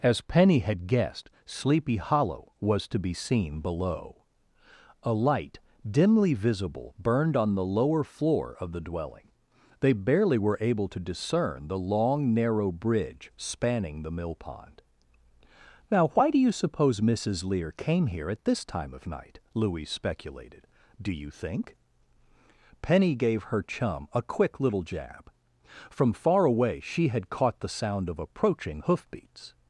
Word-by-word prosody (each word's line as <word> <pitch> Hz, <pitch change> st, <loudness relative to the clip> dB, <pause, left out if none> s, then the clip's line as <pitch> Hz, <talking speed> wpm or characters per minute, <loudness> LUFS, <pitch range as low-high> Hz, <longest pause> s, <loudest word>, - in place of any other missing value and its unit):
As 120 Hz, -3 st, +5 dB
Penny 175 Hz, -2 st, +6 dB
had 105 Hz, -5 st, -3 dB
guessed, 120 Hz, +3 st, 0 dB, 0.2 s
Sleepy 135 Hz, -4 st, +1 dB
Hollow 145 Hz, +8 st, -1 dB
was 100 Hz, -1 st, 0 dB
to -, -, -2 dB
be 90 Hz, -2 st, -3 dB
seen 85 Hz, -, -2 dB
below. 90 Hz, +1 st, -5 dB, 0.8 s
A 115 Hz, -, 0 dB
light, 130 Hz, +5 st, 0 dB, 0.3 s
dimly 190 Hz, -, +6 dB
visible, 105 Hz, -5 st, -3 dB
burned 135 Hz, +6 st, +2 dB
on 105 Hz, -2 st, +2 dB
the 95 Hz, -2 st, -1 dB
lower 130 Hz, +11 st, +2 dB
floor 150 Hz, +3 st, -1 dB
of 90 Hz, -2 st, -7 dB
the 85 Hz, 0 st, -7 dB
dwelling. 80 Hz, -, -9 dB, 0.5 s
They 135 Hz, 0 st, +5 dB
barely 130 Hz, -, +3 dB
were 105 Hz, 0 st, +1 dB
able 110 Hz, -3 st, 0 dB
to 95 Hz, -, -10 dB
discern 85 Hz, -5 st, -3 dB
the 95 Hz, -, -4 dB
long, 115 Hz, +8 st, +1 dB
narrow 110 Hz, -3 st, +2 dB
bridge 110 Hz, +6 st, -3 dB
spanning 105 Hz, -11 st, -3 dB
the 80 Hz, 0 st, -8 dB
mill 85 Hz, 0 st, -6 dB
pond. -, -, -17 dB, 1.1 s
"Now 175 Hz, -6 st, +6 dB
why 255 Hz, -, +4 dB
do 290 Hz, -, +5 dB
you 255 Hz, -3 st, +6 dB
suppose 150 Hz, -, +1 dB
Missus 105 Hz, -5 st, +1 dB
Lear 95 Hz, -5 st, -3 dB
came 165 Hz, +1 st, +1 dB
here 90 Hz, -3 st, -5 dB
at 105 Hz, -, -7 dB
this 250 Hz, -1 st, +1 dB
time 70 Hz, -7 st, -7 dB
of 65 Hz, -, -17 dB
night?" -, -, -12 dB
Louise 90 Hz, -9 st, -2 dB
speculated. -, -, -8 dB, 0.4 s
"Do 100 Hz, -1 st, -4 dB
you 75 Hz, -4 st, -8 dB
think" 75 Hz, -, -7 dB, 1.1 s
Penny 175 Hz, -4 st, +4 dB
gave 115 Hz, -6 st, +1 dB
her -, -, -2 dB
chum 75 Hz, +1 st, -4 dB
a 120 Hz, -, 0 dB
quick 195 Hz, -9 st, 0 dB
little 105 Hz, -9 st, +1 dB
jab. 80 Hz, -, -11 dB, 0.6 s
From 115 Hz, -, +2 dB
far 180 Hz, -, +4 dB
away 120 Hz, -1 st, +3 dB
she 170 Hz, -3 st, 0 dB
had 115 Hz, -7 st, -4 dB
caught -, -, 0 dB
the -, -, -6 dB
sound 100 Hz, -4 st, -3 dB
of 85 Hz, -, -7 dB
approaching 75 Hz, 0 st, -2 dB
hoofbeats. 60 Hz, -, -4 dB
110 Hz, 150 wpm, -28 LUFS, 90-145 Hz, 1.1 s, Penny